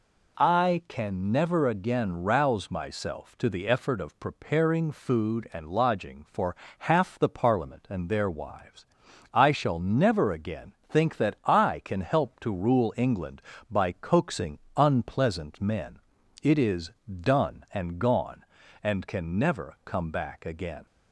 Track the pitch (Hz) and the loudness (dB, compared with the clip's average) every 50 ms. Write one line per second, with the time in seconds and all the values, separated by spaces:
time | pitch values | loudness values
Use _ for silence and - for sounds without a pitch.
0 | _ _ _ _ _ _ _ - 139 160 175 175 180 180 175 170 _ - - - | _ _ _ _ _ _ _ 2 2 4 4 4 4 2 0 0 _ -6 -6 -6
1 | 110 101 95 90 92 101 113 139 170 170 175 170 147 123 110 98 90 120 123 123 | -4 -4 -4 -2 0 0 2 2 2 2 2 2 2 0 0 -2 -2 -2 -2 0
2 | 117 95 87 85 87 98 113 135 147 139 120 101 - - 92 80 73 67 - - | 0 -2 -4 -2 0 2 2 4 4 2 0 -2 -4 -6 -6 -6 -6 -8 -10 -8
3 | - 87 69 - - - _ _ - 120 98 90 95 107 123 - - - 127 95 | -8 -8 -8 -8 -12 -18 _ _ -2 -2 -2 -2 2 2 0 0 0 -6 -4 -4
4 | 82 76 _ _ - 92 - _ - - 147 156 165 160 165 165 165 156 - - | -6 -10 _ _ -10 -10 -10 _ -6 -2 0 2 2 2 0 0 -2 -4 -6 -8
5 | - - 127 113 107 110 113 117 110 - - 85 80 78 90 107 127 127 110 95 | -2 0 0 2 2 0 -2 -4 -6 -8 -12 -12 -10 -4 0 0 2 2 0 -2
6 | - 69 65 71 76 _ _ - 95 90 - - - - - _ - - 160 175 | -6 -12 -16 -18 -20 _ _ -4 -4 -4 -4 -8 -18 -20 -20 _ 0 2 2 2
7 | 185 - - - 151 135 _ - - 120 113 92 76 78 80 73 _ _ 101 92 | 2 0 -2 -2 -2 -2 _ 0 2 2 2 2 -2 -8 -12 -18 _ _ -6 -6
8 | 87 85 110 104 104 98 85 76 73 67 - - - - _ - _ _ _ _ | -4 -2 0 0 0 -2 -4 -6 -10 -12 -14 -18 -20 -20 _ -20 _ _ _ _
9 | _ - - - - _ - 117 131 151 143 - - 113 85 82 87 95 107 127 | _ -20 -20 -20 -20 _ 4 4 6 6 4 2 -2 -2 -2 0 0 0 2 4
10 | 180 226 233 208 143 104 85 78 78 90 80 69 120 - _ _ _ _ - 151 | 4 4 4 2 0 0 -2 -4 -6 -10 -10 -10 -12 -18 _ _ _ _ 2 2
11 | 160 156 - - 117 104 - _ _ - 156 208 220 147 85 76 _ - 104 95 | 2 2 0 0 -2 -2 -2 _ _ 4 4 4 4 2 0 -4 _ -4 -4 -4
12 | 90 - - 160 143 113 _ _ - 120 101 87 95 117 131 127 117 107 - - | -2 0 0 0 0 0 _ _ -4 -4 -2 0 2 4 4 4 4 2 0 0
13 | 120 131 123 92 80 69 67 - - - - - - _ 107 104 95 90 90 _ | 0 0 0 0 -4 -8 -10 -16 -20 -20 -20 -20 -16 _ 2 2 2 2 -2 _
14 | - - 175 175 160 - - - 92 78 73 - - - - - 143 151 139 123 | -2 2 2 2 2 0 -6 -6 -6 -6 -8 -12 -18 -6 2 4 4 6 4 2
15 | - - - - 135 120 92 82 78 73 - - 101 101 110 101 - - - - | 0 0 -2 0 0 0 0 -4 -10 -10 -8 -4 -2 -2 -2 -2 -6 -8 -14 -20
16 | _ _ _ _ _ _ _ - - 147 156 147 127 107 92 87 82 - - _ | _ _ _ _ _ _ _ -2 2 2 4 4 4 2 2 -2 -4 -10 -16 _
17 | _ - 95 87 85 131 135 143 113 - - - - _ - 104 90 87 87 87 | _ -12 -12 -2 0 2 2 2 2 0 -4 -12 -20 _ -6 -4 -4 -4 -4 0
18 | 123 123 123 98 69 - - - - _ _ _ - - - - - 107 104 95 | 0 2 2 2 0 -4 -12 -18 -20 _ _ _ -20 -20 -20 -4 -2 -2 -2 -2
19 | 92 - - 98 82 82 87 101 131 170 156 101 71 69 - _ _ - - 95 | -4 -4 -6 -4 -4 -2 0 0 0 0 0 -2 -8 -12 -14 _ _ -4 -4 -4
20 | 85 80 78 90 80 71 71 _ - 85 82 82 92 85 78 - - _ _ _ | -4 -2 -4 -4 -6 -6 -10 _ -10 -12 -8 -6 -8 -8 -8 -10 -16 _ _ _
21 | _ _ | _ _